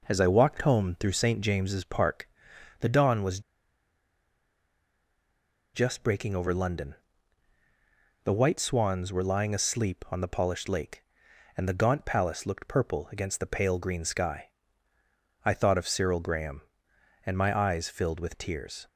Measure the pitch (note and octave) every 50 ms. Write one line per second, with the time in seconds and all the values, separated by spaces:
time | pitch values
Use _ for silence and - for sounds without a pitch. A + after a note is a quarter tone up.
0 | - - G#2+ F#2 F#2 F2+ F#2+ A2 C3 D3+ - - - D3+ B2+ A2 G2 F#2 F2 -
1 | - G2+ F#2 - - A#2 A2+ G#2 G2+ G#2 G2+ G2 F#2+ F#2+ G2+ F#2+ - _ - -
2 | G2 - - _ - _ _ _ _ - - - - - - _ - A#2 A#2+ C#3+
3 | C#3+ C3 A#2+ G#2+ G2 F#2+ F#2 G2+ - _ _ _ _ _ _ _ _ _ _ _
4 | _ _ _ _ _ _ _ _ _ _ _ _ _ _ _ _ _ _ _ _
5 | _ _ _ _ _ _ _ _ _ _ _ _ _ _ _ - A#2+ B2+ - -
6 | - - G2+ G2+ - G#2+ G2 F2+ F2 F2+ F2 F2+ F#2 F2+ F2 D#2+ D2+ C#2 C2+ _
7 | _ _ _ _ _ _ _ _ _ _ _ _ _ _ _ _ _ _ _ _
8 | _ _ _ _ _ G#2 G2 G#2+ B2+ D3+ F3+ - - - - B2 A2 G2 F#2+ F#2
9 | F2+ F#2+ G2 F2+ F#2 F#2+ F#2+ G2+ G#2 G#2+ G#2 G2 - - - A#2+ A2+ F#2+ F2 _
10 | - - - F#2 F#2 F2 - - F2+ F2+ F2 - - - F#2+ E2 C#2+ _ - -
11 | _ _ _ _ _ _ - - - - _ - F#2+ F#2 F#2 F2+ G#2+ A2+ C3+ D3+
12 | - - - G#2+ F#2 E2+ D#2 - - - G2 - - - - C#3 B2 - - D2
13 | - - - G#2 G2 G2 - - - - - - G2+ F#2+ F2+ F2+ - F#2+ F2+ E2+
14 | E2 - - - F2+ E2 C#2+ C#2+ - _ _ _ _ _ _ _ _ _ _ _
15 | _ _ _ _ _ _ _ _ _ A2 F#2+ - - G2+ F#2+ F2+ F2 - - -
16 | F#2+ F#2 F2+ E2+ E2+ F2 E2 D#2 D#2 D2+ C#2 C#2 - _ _ _ _ _ _ _
17 | _ _ _ _ _ F#2+ F#2 F#2+ F#2+ G2+ - G#2 G2+ G2 F2 E2 E2 - - -
18 | F#2+ E2 D#2+ E2 E2+ E2 - _ - - E2+ C#2+ - - - - - _ _